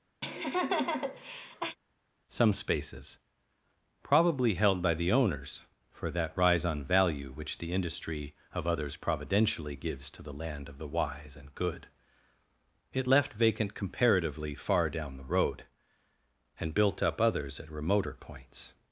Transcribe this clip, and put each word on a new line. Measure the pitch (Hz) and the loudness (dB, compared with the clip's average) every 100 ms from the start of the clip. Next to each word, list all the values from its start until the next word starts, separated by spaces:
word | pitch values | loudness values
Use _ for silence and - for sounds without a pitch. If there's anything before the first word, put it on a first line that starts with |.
| _ _ - - 262 359 277 339 269 302 269 - - - - - 330 - _ _ _ _ _ | _ _ -10 -6 -2 0 2 2 2 0 -2 -8 -14 -16 -16 -8 -8 -8 _ _ _ _ _
Some | - 113 | 2 2
spaces, | - - 80 71 - - - _ _ _ _ _ _ _ _ | 4 0 -2 -2 -10 -14 -18 _ _ _ _ _ _ _ _
probably | - 151 175 139 123 | 2 4 4 2 0
held | 87 104 95 | 4 2 4
by | 87 | 0
the | 82 87 | 2 2
owners | 120 113 71 69 - - _ _ | 4 2 0 -6 -12 -16 _ _
for | - 82 | -6 -4
that | 80 80 | -2 -2
rise | - 90 87 | 2 4 4
on | 85 76 | 2 -2
value | 69 92 92 71 67 | 2 4 4 2 -6
which | 67 76 - | -8 -8 -6
the | 85 | -2
industry | 92 85 - - 78 73 _ _ | 0 -2 -4 -6 -6 -6 _ _
of | 90 82 | -4 0
others | 82 73 - | 0 -2 -4
providentially | - 78 71 98 110 - 73 | -2 -2 0 2 2 0 -6
gives | 69 82 69 71 | -4 -4 -4 -10
to | - | -10
the | 76 | -10
land | 71 80 73 71 | -6 -6 -6 -10
of | 71 | -10
the | 76 | -4
wise | 80 76 - 73 - | 0 -2 -4 -12 -16
and | 67 | -16
good, | - 90 - - _ _ _ _ _ _ _ _ _ _ | -2 -2 -2 -14 _ _ _ _ _ _ _ _ _ _
it | 131 | -4
left | 127 139 - | 4 4 4
vacant | 107 113 110 104 | 2 2 4 -4
comparatively | - 98 - 123 95 82 71 76 | -2 -6 2 4 6 2 -2 -6
far | 71 - 92 82 | -4 0 2 2
down | 78 73 67 | -2 -6 -8
the | |
road, | 67 92 78 67 - _ _ _ _ _ _ _ _ - | 0 2 2 -2 -16 _ _ _ _ _ _ _ _ -6
and | 85 | -2
built | 78 104 - | 2 2 2
up | 87 80 | -2 2
others | 113 87 69 - | 0 0 -6 -8
at | 73 | -8
remoter | 76 78 104 73 | -4 2 2 0
points. | 65 - 73 - - - _ _ | -8 -14 -14 -14 -14 -14 _ _